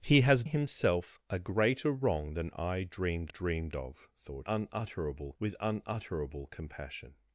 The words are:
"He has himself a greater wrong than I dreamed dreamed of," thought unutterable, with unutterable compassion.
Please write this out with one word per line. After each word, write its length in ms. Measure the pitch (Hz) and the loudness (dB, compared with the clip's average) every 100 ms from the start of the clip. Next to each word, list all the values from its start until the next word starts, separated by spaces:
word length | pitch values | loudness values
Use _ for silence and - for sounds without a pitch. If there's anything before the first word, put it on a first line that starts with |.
"He 200 | - 147 | 8 6
has 220 | 131 131 | 8 4
himself 760 | 120 151 143 - 107 87 - - _ | 4 0 0 2 4 4 0 -18 _
a 100 | 95 | -4
greater 540 | 92 98 110 131 151 | -2 2 2 4 0
wrong 420 | 135 131 78 76 | 2 2 2 0
than 160 | 78 82 | -4 -4
I 300 | - 87 92 | -2 -2 -2
dreamed 480 | 92 - 90 85 82 | -4 -2 0 0 -4
dreamed 500 | - 90 82 80 | -4 -2 0 -2
of," 340 | 73 65 - - _ | -4 -6 -12 -20 _
thought 320 | - 69 98 | -10 -8 -2
unutterable, 880 | 107 107 107 113 - 78 71 71 - | -2 -2 -4 -6 -2 -4 -4 -8 -4
with 160 | 107 - | -4 -2
unutterable 880 | 110 107 - 113 - 85 71 73 71 | -2 -2 -4 -6 -4 -4 -2 -6 -10
compassion. 680 | - 78 - 67 - 62 69 _ | -10 -10 -8 -10 -10 -14 -20 _